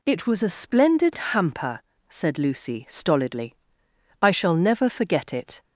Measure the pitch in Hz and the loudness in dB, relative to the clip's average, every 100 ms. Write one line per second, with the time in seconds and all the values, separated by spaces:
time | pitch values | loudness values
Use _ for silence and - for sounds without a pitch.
0 | - 214 - 220 214 - - 240 302 320 | 0 -2 -2 -2 -2 -4 0 4 4 4
1 | 339 - - 220 170 - 131 117 _ _ | 2 0 -2 0 0 -2 -8 -8 _ _
2 | _ - 165 147 143 131 - 113 120 - | _ -4 -4 0 -2 -2 -8 -10 -10 -4
3 | - 147 127 120 117 _ _ _ _ _ | 0 2 0 -6 -10 _ _ _ _ _
4 | _ _ 202 180 185 160 190 233 254 - | _ _ 2 4 2 4 2 2 0 -2
5 | 214 151 - 123 - - _ | -2 -2 -2 -8 -10 -20 _